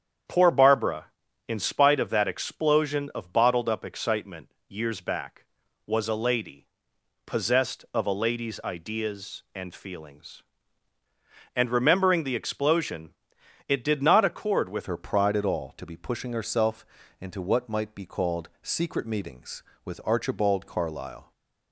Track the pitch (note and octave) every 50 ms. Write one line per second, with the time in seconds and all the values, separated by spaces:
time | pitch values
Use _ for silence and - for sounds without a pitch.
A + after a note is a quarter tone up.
0 | _ _ _ _ _ - - F3 F3+ F3 C3+ B2 C3+ C#3 C#3 B2 A2 F#2 D#2 D#2
1 | - _ _ _ _ _ _ _ _ - A2+ G#2 - - - - C#3+ C#3+ D3 C#3
2 | A#2+ F#2 A2 G#2+ G#2 G2 F2+ - - - - _ D#3+ D3+ D3 D#3 D#3 C#3 D3 D3
3 | C#3+ - - A#2+ - - _ A2+ A#2 B2 A#2+ B2 A2+ A2+ A2 G2+ - F#2+ - -
4 | - A#2+ A2 A2 F2+ G2 F2 E2 - _ _ _ _ _ G2+ G#2 A#2 A#2 A2 F#2
5 | F2+ G2+ F2+ E2 C#2+ C#2+ _ - _ _ _ _ _ _ _ _ _ - G#2+ A2+
6 | G#2 A2 A2 G#2+ A2+ B2 B2 A#2 G2 E2+ C#2+ C#2 _ _ _ _ _ _ _ _
7 | _ _ _ _ _ - - A#2 F#2+ B2 B2 C3 C3 - - - - _ - A#2
8 | G2 G2+ G2 G2 A2 A#2+ A#2+ A#2 A#2 A2+ G#2 - - G#2+ F#2 F2 D#2+ A2 A2 A2
9 | A2 G#2+ G#2 G2+ F#2+ - - - _ _ _ G2 F#2 F2+ - - - G2 F2+ E2
10 | D#2 D2+ C#2+ D2+ - - - - _ _ _ _ _ _ _ _ _ _ _ _
11 | _ _ _ _ _ _ - - - _ _ B2+ B2 A#2 A#2+ A#2+ B2 D3 F3 G3
12 | F#3 F#3 F3+ E3+ D3+ C3+ B2+ A2 - - - - C#3 D3 E3 E3+ D#3 - F2 D#2+
13 | D#2+ D#2 _ _ _ _ _ _ _ - - _ _ - C#3 C3 A2+ D3 D3+ C#3
14 | C3+ D#3 F3+ G#3+ G#3 F3+ - - - G#3 G3+ D#3+ A2+ F2+ G2 G#2 - - F2 -
15 | - - - G2+ G2+ G#2 G#2 G#2 G2+ G2 F2 D#2 C#2+ C2 _ - - D#2 E2 -
16 | - - B2 - - B2 A#2+ A#2 G#2+ - - A#2 A2 A2+ A2 - - _ - -
17 | - - _ _ G2 F#2 - G2 F2+ F2+ A2 B2+ B2 - G#2+ G#2+ A2 G#2+ _ G2+
18 | F#2+ - - - F#2 F2 E2+ E2+ E2 - _ _ _ - - - E3+ E3+ - D#3
19 | - A2+ A2 G#2 F#2 D#2+ B1+ B1+ D2+ - - - _ _ _ _ _ F#2+ E2+ -
20 | - G#2+ A2+ A#2 - - A2+ F#2 G#2 G2+ G2 F#2+ F#2+ - - F#2 E2+ D#2+ D#2 C#2+
21 | C2+ C2 A#1+ A1+ - _ _ _ _ _ _ _ _ _